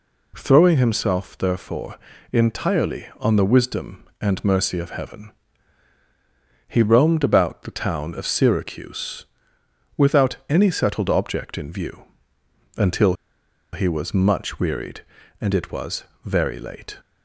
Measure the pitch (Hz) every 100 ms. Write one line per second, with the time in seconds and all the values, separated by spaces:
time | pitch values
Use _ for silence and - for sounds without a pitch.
0 | _ _ _ - - 135 180 151 120 107
1 | 107 92 - - 92 90 - 80 57 -
2 | - - - 117 117 - 175 196 90 65
3 | - - 113 107 98 127 117 98 62 -
4 | - _ 104 92 101 95 - 87 80 -
5 | 76 55 104 _ _ _ _ _ _ _
6 | _ _ _ _ _ _ _ 120 107 117
7 | 160 160 139 98 85 - - - 104 80
8 | 78 - - - 131 87 - - - -
9 | - - - _ _ _ _ _ _ -
10 | 139 147 131 - - 156 202 - 110 -
11 | 95 80 - 78 - - 73 92 78 -
12 | - _ _ _ _ _ _ - 98 -
13 | 101 90 _ _ _ _ _ 87 92 78
14 | 80 98 95 95 - - 82 65 58 -
15 | _ _ - _ 104 95 - 69 73 -
16 | - _ 101 92 73 60 58 - - -
17 | _ _